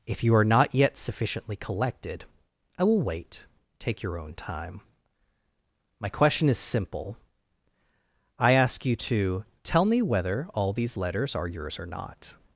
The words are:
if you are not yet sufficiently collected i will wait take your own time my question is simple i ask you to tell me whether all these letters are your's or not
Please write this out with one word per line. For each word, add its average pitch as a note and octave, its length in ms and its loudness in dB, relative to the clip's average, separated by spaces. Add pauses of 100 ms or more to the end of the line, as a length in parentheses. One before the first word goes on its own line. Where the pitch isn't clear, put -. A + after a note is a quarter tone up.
if - 180 -4
you A#2 120 4
are G#2+ 100 6
not A#2 280 4
yet C3+ 240 2
sufficiently - 580 -4
collected F#2+ 680 -6 (520)
i F3+ 60 0
will G#3+ 180 4
wait E2+ 440 -6 (340)
take - 220 -4
your F2 160 -4
own D#2 160 -10
time F2 480 -8 (1200)
my G#2 100 -6
question D3+ 400 2
is A#2+ 80 4
simple G2 600 -2 (1200)
i B2 140 6
ask C3 320 2
you B2 100 2
to G2 500 -2 (180)
tell E3+ 220 4
me A#3 160 2
whether A2 520 0
all G2 200 0
these A#2+ 240 -2
letters F#2+ 380 -4
are F2 120 -2
your's D#2 320 -6
or F2 60 -10
not - 500 -10 (200)